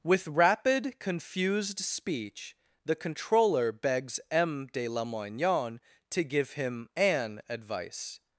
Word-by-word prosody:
With 185 Hz, +2 st, +3 dB
rapid 220 Hz, -, +4 dB
confused 195 Hz, +3 st, -1 dB
speech 110 Hz, -, -4 dB, 0.3 s
the 160 Hz, +2 st, +1 dB
Controller 170 Hz, -, +3 dB
begs 130 Hz, +2 st, -1 dB
M. 160 Hz, -4 st, +1 dB
de 120 Hz, -, -2 dB
Lamoignon 115 Hz, -, -1 dB, 0.3 s
to 180 Hz, -, +1 dB
give 140 Hz, -2 st, -1 dB
him 125 Hz, -5 st, -5 dB
"an 120 Hz, -, +2 dB
advice." 115 Hz, -2 st, -7 dB
150 Hz, 105 wpm, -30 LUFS, 115-190 Hz, 0.3 s, rapid